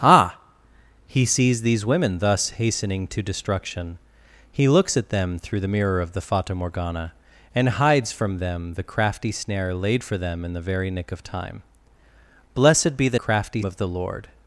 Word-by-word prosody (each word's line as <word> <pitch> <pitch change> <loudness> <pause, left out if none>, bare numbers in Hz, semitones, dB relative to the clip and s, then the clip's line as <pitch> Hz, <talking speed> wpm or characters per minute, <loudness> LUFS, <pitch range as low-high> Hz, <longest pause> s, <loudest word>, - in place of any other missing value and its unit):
Ah! - - +9 0.7
He 130 -2 +2
sees 125 0 +4
these 115 -2 +1
women 130 - +1
thus 100 0 +2
hastening 105 -4 -1
to 110 - -5
destruction, 95 -3 -5 0.5
He 140 - +3
looks 180 +2 +5
at 130 - -2
them 90 -4 -2
through 90 +4 -5
the 95 - -3
mirror 100 -2 +1
of 85 0 -7
the 95 - -4
Fata 95 +1 -2
Morgana, 85 -2 -6 0.4
and 125 +1 +3
hides 135 -1 +4
from 100 -4 -3
them 85 -1 -5
the 95 - -6
crafty 105 +2 -1
snare 100 -4 -4
laid 105 +7 0
for 105 - -4
them 85 -1 -6
in 85 - -7
the 85 - -7
very 95 +1 -3
nick 90 -1 -7
of - - -8
time. - - -10 0.9
Blessed 155 +3 +6
be 130 -1 +2
the 120 -1 +1
crafty 110 -1 0
of 95 -1 -6
the 100 - -2
Lord! 90 +1 -7
100 Hz, 180 wpm, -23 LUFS, 90-115 Hz, 0.9 s, Ah